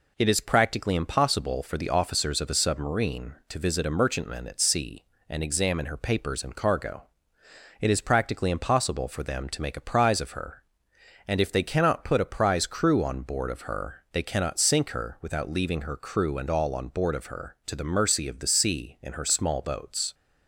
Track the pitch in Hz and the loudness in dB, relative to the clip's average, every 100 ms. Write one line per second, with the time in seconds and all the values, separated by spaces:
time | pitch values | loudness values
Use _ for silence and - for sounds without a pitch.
0 | _ - 110 107 - 117 113 110 - 90 | _ 0 2 2 4 4 4 0 0 0
1 | 82 - 143 - 67 65 - 80 82 85 | 2 2 2 2 0 -4 -4 -4 2 2
2 | 87 - 76 71 73 76 - 73 71 87 | 2 -2 -2 -2 -2 0 0 0 -2 -2
3 | 104 62 62 - _ 80 90 87 76 80 | -2 -4 -10 -14 _ -4 -2 0 0 2
4 | 127 - 55 60 60 50 - - 62 - | 2 0 -6 -8 -8 -2 0 0 -2 -12
5 | _ _ _ 76 78 76 95 85 69 73 | _ _ _ -4 -2 0 2 0 -2 -6
6 | - 113 76 65 - - 107 90 - 71 | -2 0 0 -6 -8 -2 0 0 -2 -10
7 | - _ _ _ - - - - 107 101 | -16 _ _ _ -20 -20 -20 -2 2 2
8 | - 117 - 117 92 85 - 127 - 71 | 4 2 2 -2 0 0 2 2 2 -4
9 | 64 - 69 65 67 - 73 - - 120 | -6 -6 -4 -4 -6 -6 -6 -6 -2 4
10 | 117 107 73 - - - _ _ _ _ | 4 2 -2 -8 -10 -14 _ _ _ _
11 | - - - 98 95 95 - 156 165 - | -20 -16 -2 2 4 2 2 2 4 2
12 | - 131 95 - 107 90 - - 165 135 | 0 2 2 2 4 4 0 2 4 4
13 | 69 65 65 67 64 60 - 50 50 - | 2 -4 -6 -4 -4 -6 -6 -6 -6 -12
14 | _ 87 - 104 85 - - 151 143 62 | _ -4 -2 0 0 2 2 2 0 -4
15 | 57 - 80 78 71 85 90 82 71 73 | -6 -8 -6 -4 -2 -2 0 -2 -4 -8
16 | - 110 82 69 67 80 76 65 65 - | -2 0 0 0 0 2 2 -2 -4 0
17 | 90 69 - 50 - - - 73 76 92 | 0 0 -6 -10 -12 -12 -10 -6 0 2
18 | 107 - 69 64 - - 113 76 60 - | 4 2 -2 -4 0 2 2 0 -6 -12
19 | - - 73 - 85 69 73 69 - - | -10 -6 -2 0 2 0 -2 -6 -6 -6
20 | - - _ _ | -6 -8 _ _